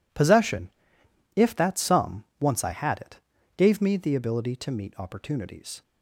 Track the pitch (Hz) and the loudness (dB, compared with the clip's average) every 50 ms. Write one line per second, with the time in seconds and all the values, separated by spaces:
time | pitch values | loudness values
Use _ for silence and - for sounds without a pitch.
0 | _ _ _ - 147 151 208 233 214 - - 92 87 - _ _ _ _ _ _ | _ _ _ 2 4 6 6 6 4 0 -6 -8 -8 -12 _ _ _ _ _ _
1 | _ _ _ _ _ _ _ 196 226 233 - - 165 190 180 - - - 180 165 | _ _ _ _ _ _ _ 2 2 2 2 0 -2 0 0 -4 0 2 2 2
2 | 95 87 90 104 - _ _ _ 139 143 120 - - 87 85 - 147 151 98 - | 2 -2 -8 -14 -16 _ _ _ 0 0 0 0 -4 -6 -6 -4 -4 -4 -4 -4
3 | - _ - _ _ _ _ _ _ _ _ - 180 208 208 208 202 190 202 185 | -8 _ -20 _ _ _ _ _ _ _ _ 4 4 4 4 4 0 0 0 0
4 | - 156 143 131 120 113 117 120 113 123 123 - - 151 131 107 98 95 _ - | -2 -2 -2 -2 -2 -2 -4 -2 -4 -4 -8 -6 -6 -6 -6 -6 -6 -8 _ -12
5 | 95 90 - 98 - - 151 131 92 87 90 80 - - - - _ _ _ _ | -12 -10 -12 -14 -8 -6 -6 -6 -6 -10 -14 -16 -14 -16 -16 -16 _ _ _ _